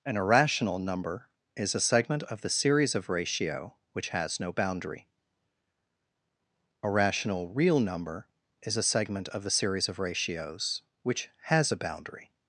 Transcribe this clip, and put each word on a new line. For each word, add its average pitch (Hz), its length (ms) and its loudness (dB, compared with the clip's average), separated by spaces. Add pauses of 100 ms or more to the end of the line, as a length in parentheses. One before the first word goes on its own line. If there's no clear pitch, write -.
An" 117 140 -2
irrational 104 600 4
number" 92 500 -4 (260)
is 101 200 -2
a - 40 0
segment 147 440 2
of - 180 -8
the - 80 -4
series 143 460 2
of 98 120 -2
ratio 87 680 -2 (180)
which - 160 -6
has 82 300 -4
no 90 120 -4
boundary. 92 560 -4 (1700)
A" 107 80 -2
rational 98 600 2
real 147 300 4
number" 87 480 -2 (360)
is 110 140 -2
a 110 40 0
segment 101 480 0
of 101 140 -6
the 101 80 -2
series 95 360 0
of 92 120 -8
ratios 87 840 -4 (220)
which - 260 -2 (140)
has 156 280 4
a 107 60 2
boundary. - 540 -10 (180)